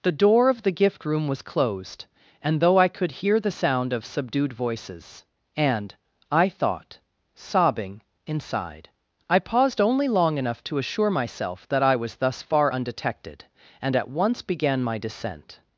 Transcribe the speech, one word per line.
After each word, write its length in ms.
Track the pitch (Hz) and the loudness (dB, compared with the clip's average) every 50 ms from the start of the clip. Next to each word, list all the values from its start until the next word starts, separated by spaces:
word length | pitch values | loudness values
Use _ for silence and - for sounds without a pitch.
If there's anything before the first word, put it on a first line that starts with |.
| - | -2
The 80 | 185 | -2
door 380 | 160 143 202 202 214 233 247 262 | 0 4 4 6 6 6 4 4
of 140 | 254 240 - | 2 2 -2
the 80 | 202 | -2
gift 340 | 175 - 196 202 - - - | 2 2 2 2 2 -2 -4
room 220 | 151 156 156 156 | -2 0 0 0
was 160 | 143 139 - - | -2 -4 -4 -6
closed 600 | - - 170 135 117 101 95 95 - - - - _ _ _ _ _ _ _ - | -4 0 2 2 2 0 -4 -8 -12 -16 -20 -20 _ _ _ _ _ _ _ -2
and, 160 | 147 156 151 | -2 0 4
though 200 | 160 175 185 190 | 4 6 6 6
I 80 | 185 | 4
could 340 | 185 - - 185 160 131 - | 4 2 -2 -4 -4 -4 -2
hear 180 | - 196 208 226 | 0 2 2 2
the 120 | 190 208 | 0 -2
sound 420 | - - - 151 135 127 127 127 127 | -4 0 0 0 0 0 0 -2 -2
of 120 | 117 113 | -4 -4
subdued 460 | - - 147 135 120 - 139 143 135 | -6 -6 -6 -6 -2 -2 -2 -2 -2
voices, 760 | 120 107 127 120 117 110 - - 90 85 82 - - - _ _ _ _ _ _ _ | -2 -4 -4 -4 -4 -6 -8 -14 -14 -14 -16 -20 -20 -20 _ _ _ _ _ _ _
and, 380 | - 151 139 120 107 101 98 - _ _ _ _ _ _ _ | 0 0 0 0 -2 -4 -10 -14 _ _ _ _ _ _ _
I 180 | 147 160 180 196 | 2 2 2 2
thought, 480 | - _ - 110 90 82 - _ - _ _ _ _ _ _ _ _ | 0 _ -2 -2 -2 -4 -8 _ -20 _ _ _ _ _ _ _ _
sobbing, 680 | - - - - 190 175 151 117 117 101 95 98 107 _ _ _ _ _ | -20 -14 -2 2 2 2 4 2 0 -8 -8 -12 -16 _ _ _ _ _
inside, 640 | - 156 156 - - - 107 90 82 76 78 - _ _ _ _ _ _ _ _ - | -6 -6 -6 -6 -4 -6 -6 -6 -6 -14 -18 -20 _ _ _ _ _ _ _ _ 0
I 80 | 170 | 0
paused 420 | 190 - - 226 240 269 269 - - | 0 2 0 2 2 2 2 2 2
only 280 | 202 214 254 269 285 | 2 2 2 0 0
long 320 | 269 226 190 170 160 156 143 | 2 2 2 2 2 2 0
enough 240 | 131 120 117 - _ | -2 -2 -4 -4 _
to 140 | - 156 139 | -4 -4 -4
assure 320 | 127 - - - 208 208 | -4 -4 -2 0 0 2
myself 560 | 190 147 120 113 - - 107 92 90 - - _ | 2 0 -2 -4 -4 -6 -6 -6 -6 -8 -6 _
that 140 | 143 135 135 | 0 2 4
I 120 | 135 131 | 4 4
was 200 | 120 117 113 - | 2 0 -6 -4
thus 260 | _ 131 131 131 - | _ -2 -2 -2 -4
far 320 | - _ 156 151 147 139 | -6 _ 2 2 2 2
undetected, 720 | 123 127 123 123 113 - - 127 107 _ - 80 73 - - _ _ _ _ - _ _ | 0 -2 -4 -6 -8 -4 -4 -6 -6 _ -14 -18 -18 -18 -20 _ _ _ _ -20 _ _
and 120 | - 135 127 | -4 0 0
at 160 | 123 104 - | 0 -2 -2
once 320 | 131 156 185 226 247 - | -4 -2 -2 -2 -2 -4
began 400 | - - 180 151 156 143 135 131 | -4 -6 -4 -2 0 0 0 0
my 180 | 127 120 113 110 | -2 -2 -4 -4
descent. 600 | 107 110 - - - 107 85 76 - - - _ _ _ _ | -6 -8 -8 -6 -8 -8 -8 -8 -16 -20 -20 _ _ _ _